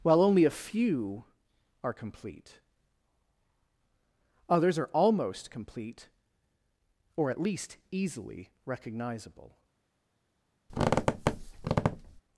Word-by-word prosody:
While 165 +2 +7
only 190 -4 +7
a 150 - +5
few 120 - -2 0.6
are - - -2
complete - - -14 1.9
others 175 0 +4
are 160 - -1
almost 200 - +2
complete 115 +1 -12 1.1
or 155 -5 +1
at 125 - -7
least 190 +1 -4
easily 130 - -6
recognizable. 120 -3 -9
150 Hz, 75 wpm, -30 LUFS, 115-185 Hz, 1.9 s, While